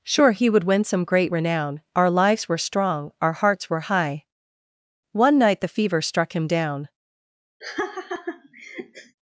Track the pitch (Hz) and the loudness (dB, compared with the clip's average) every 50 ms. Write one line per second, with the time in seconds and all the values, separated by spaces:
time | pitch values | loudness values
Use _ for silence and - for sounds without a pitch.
0 | _ - - - 294 254 208 - 247 233 208 208 170 180 196 196 208 - - 180 | _ -2 2 4 4 4 4 4 2 4 4 2 4 4 2 2 2 0 -2 -2
1 | 175 - 185 185 180 - 170 165 165 170 170 160 147 143 143 156 _ _ _ 180 | 0 2 2 0 2 0 -2 -2 -2 -2 -2 -2 -2 -4 -6 -10 _ _ _ 2
2 | 180 180 175 180 185 202 220 214 - - 165 160 - - - 196 196 190 165 147 | 2 4 4 4 4 2 2 0 -2 -4 -4 -4 -4 -4 -2 -2 -2 -2 -2 -4
3 | 147 147 _ _ 160 160 160 - - 202 202 - - - 170 160 151 - 202 185 | -8 -12 _ _ -4 -4 -2 0 0 0 0 0 -4 -6 -6 -6 -4 -2 -2 -2
4 | 165 147 139 151 _ _ _ _ _ _ _ _ _ _ _ _ _ _ _ _ | 0 -2 -4 -8 _ _ _ _ _ _ _ _ _ _ _ _ _ _ _ _
5 | _ _ - 208 240 277 294 277 240 208 190 - - 175 _ - 214 202 175 160 | _ _ 0 2 4 4 6 6 4 4 2 0 -4 -4 _ -2 -2 0 0 -2
6 | 156 - - 180 170 - - 170 160 151 170 165 165 151 143 139 147 - _ _ | -4 -2 -2 -2 -2 -2 -2 -4 -2 -2 -2 -2 -2 -4 -6 -8 -10 -12 _ _
7 | _ _ _ _ _ _ _ _ _ _ _ _ - - - - 392 - - 381 | _ _ _ _ _ _ _ _ _ _ _ _ -18 -12 -8 -8 -8 -6 -8 -12
8 | 359 - 359 - - 349 - - _ - _ - - - - - - - _ - | -10 -10 -12 -10 -10 -12 -12 -12 _ -20 _ -20 -20 -16 -16 -16 -16 -16 _ -20
9 | - _ _ _ _ | -20 _ _ _ _